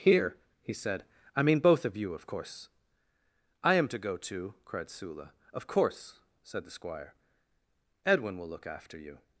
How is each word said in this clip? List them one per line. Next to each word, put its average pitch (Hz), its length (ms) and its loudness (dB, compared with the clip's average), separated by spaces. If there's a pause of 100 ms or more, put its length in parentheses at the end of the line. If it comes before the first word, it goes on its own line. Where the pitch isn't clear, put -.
'Here,' 185 340 4 (280)
he 113 100 -6
said, 98 320 -6 (300)
'I 139 80 2
mean 151 160 6
both 170 260 6
of 98 100 -2
you, 101 200 -4
of - 100 -14
course.' - 440 -10 (920)
'I 175 120 6
am 160 140 4
to 117 100 -4
go, 95 180 -4
too?' 95 380 -8 (100)
cried 87 240 -8
Sula. 76 420 -12 (220)
'Of - 140 -8
course,' - 540 0 (200)
said 92 240 -8
the 85 120 -16
squire. 80 360 -10 (880)
'Edwin 113 360 2
will 87 100 -10
look 82 160 -12
after 80 320 -12
you.' 73 220 -14 (220)